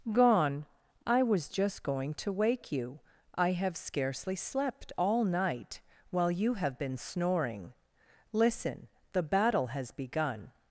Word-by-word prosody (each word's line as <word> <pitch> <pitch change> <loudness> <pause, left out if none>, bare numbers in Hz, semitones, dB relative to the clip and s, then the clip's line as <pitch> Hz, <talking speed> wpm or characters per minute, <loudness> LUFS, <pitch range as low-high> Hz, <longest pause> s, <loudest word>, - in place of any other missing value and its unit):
"Gone! 190 - +5 0.4
I 245 +2 +5
was 200 - +2
just 200 0 -1
going 140 +1 -2
to 200 - -3
wake 215 +4 0
you. 130 0 -4 0.4
I 180 0 +3
have 185 -1 -1
scarcely 140 +4 -3
slept 270 +6 -3
all 210 +7 +3
night, 180 - -1 0.3
while 175 -1 +2
you 215 +8 +1
have 140 - -2
been 135 -3 -4
snoring. 155 - -2 0.6
Listen! 230 +1 +1 0.3
The 185 -2 +2
battle 195 - +3
has 130 -1 -6
begun." 130 -4 -3
175 Hz, 135 wpm, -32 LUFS, 140-210 Hz, 0.6 s, Gone